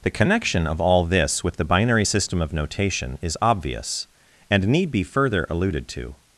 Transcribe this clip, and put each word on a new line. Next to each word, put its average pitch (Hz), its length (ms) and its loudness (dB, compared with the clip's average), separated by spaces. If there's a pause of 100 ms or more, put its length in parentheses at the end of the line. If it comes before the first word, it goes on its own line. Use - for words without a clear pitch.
The - 60 0
connection 180 560 0
of 80 160 -2
all 90 240 4
this 82 380 2
with 87 140 -2
the - 80 -2
binary 104 400 2
system 95 380 -2
of 78 120 -2
notation 78 680 -4
is 85 200 -6
obvious, 73 680 -2 (420)
and 98 180 4
need 156 240 2
be 104 120 2
further 110 460 0
alluded 85 400 -2
to. 64 260 -10 (220)